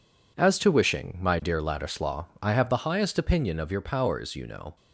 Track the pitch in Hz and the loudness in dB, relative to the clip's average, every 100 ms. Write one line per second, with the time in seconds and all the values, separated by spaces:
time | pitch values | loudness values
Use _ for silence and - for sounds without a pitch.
0 | _ _ _ - 185 190 208 139 92 71 | _ _ _ 2 4 6 4 6 4 0
1 | 90 87 92 87 78 80 78 73 76 - | -6 -2 0 2 2 0 0 -4 -6 -4
2 | 73 69 85 - 104 110 120 123 156 185 | -4 -4 -10 -6 0 2 2 0 0 -2
3 | 196 - - 175 117 80 80 98 - 135 | 0 -2 2 2 2 -2 -2 -4 -2 -2
4 | 123 73 60 67 58 50 50 - _ | 0 -2 -6 -10 -10 -12 -14 -16 _